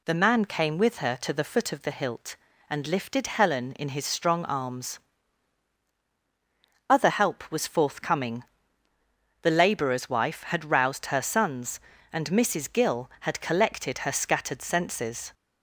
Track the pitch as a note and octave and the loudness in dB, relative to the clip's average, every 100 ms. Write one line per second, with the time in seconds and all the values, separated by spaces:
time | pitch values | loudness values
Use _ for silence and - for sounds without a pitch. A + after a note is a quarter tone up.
0 | - E3 G3+ A#3+ G3+ - D#3+ D#3 A3+ - | -2 2 4 4 0 0 0 2 0 2
1 | C3 B2+ - D3+ D3 A#3+ - D3+ - - | -2 -2 -4 -2 0 -2 -2 -6 -6 -4
2 | C3+ A2+ - - _ _ _ D3 C#3 F#3 | -4 -4 -12 -16 _ _ _ -6 0 -2
3 | - C4+ A#3 - G3 C3+ B2+ - D3 C#3 | 0 -2 -2 2 4 4 -4 -6 -6 -4
4 | - - F3 E3+ E3 C#3 B2+ B2+ B2 - | -4 0 0 0 0 -4 -4 -6 -10 -12
5 | _ _ _ _ _ _ _ _ _ _ | _ _ _ _ _ _ _ _ _ _
6 | _ _ _ _ _ _ _ _ - C4+ | _ _ _ _ _ _ _ _ 2 4
7 | F3 - G3+ - - D#3+ - - C#3+ - | 4 4 0 0 -6 -4 0 2 2 0
8 | - D#3 B2 A#2 - _ _ _ _ _ | -2 -2 -2 -8 -12 _ _ _ _ _
9 | _ _ _ _ E3+ D#3+ F3+ G3+ C#3+ B2+ | _ _ _ _ 2 4 4 4 0 0
10 | - A#2+ C3 - - E3+ D#3 D3 C3 C3 | 0 0 0 -4 -4 -4 2 2 4 0
11 | - C#3 - A3 G3+ B2+ B2 - - - | -2 -2 2 2 2 -2 -8 -10 -16 -20
12 | _ D#3+ D3 G3 A#3+ E3 C#3 - A#3 A#2+ | _ -6 0 2 2 -2 -2 2 2 0
13 | B2+ - - - - E3+ A3 - - B2+ | -6 -4 -4 -4 0 2 2 0 -6 -4
14 | C#3+ - - D#3 - C3+ - F3 E3 - | -4 -4 0 0 0 -8 -2 -2 -2 -4
15 | A2+ A#2 - _ _ _ | -6 -6 -12 _ _ _